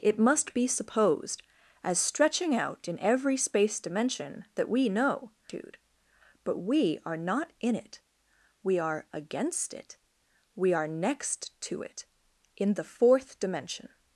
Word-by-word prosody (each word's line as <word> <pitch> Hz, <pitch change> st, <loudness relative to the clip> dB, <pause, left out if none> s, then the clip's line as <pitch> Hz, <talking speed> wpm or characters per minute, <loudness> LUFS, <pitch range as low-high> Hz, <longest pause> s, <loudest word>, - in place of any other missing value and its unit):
It 210 Hz, +1 st, +3 dB
must 280 Hz, +7 st, +5 dB
be 245 Hz, -2 st, +2 dB
supposed 220 Hz, -3 st, +1 dB, 0.4 s
as 180 Hz, -1 st, +2 dB
stretching 310 Hz, 0 st, +3 dB
out 230 Hz, -, -3 dB
in 175 Hz, -, -5 dB
every 260 Hz, +6 st, +3 dB
space 210 Hz, -5 st, +3 dB
dimension 220 Hz, +3 st, -3 dB
that -, -, 0 dB
we 245 Hz, +2 st, +3 dB
know; 255 Hz, +3 st, 0 dB, 1.1 s
but -, -, -2 dB
we 230 Hz, -, +1 dB
are 165 Hz, -1 st, -4 dB
not 265 Hz, -, -2 dB
in 235 Hz, 0 st, +1 dB
it, -, -, -11 dB, 0.6 s
we 190 Hz, -1 st, +2 dB
are 160 Hz, -2 st, -3 dB
against 215 Hz, -, -3 dB
it, -, -, -15 dB, 0.6 s
we 185 Hz, -3 st, +3 dB
are 155 Hz, -2 st, 0 dB
next 200 Hz, -, -3 dB
to -, -, -6 dB
it, -, -, -12 dB, 0.5 s
in 205 Hz, 0 st, +2 dB
the 200 Hz, -, -5 dB
fourth 260 Hz, +3 st, +4 dB
dimension. 185 Hz, -6 st, -5 dB
220 Hz, 140 wpm, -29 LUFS, 185-265 Hz, 1.1 s, must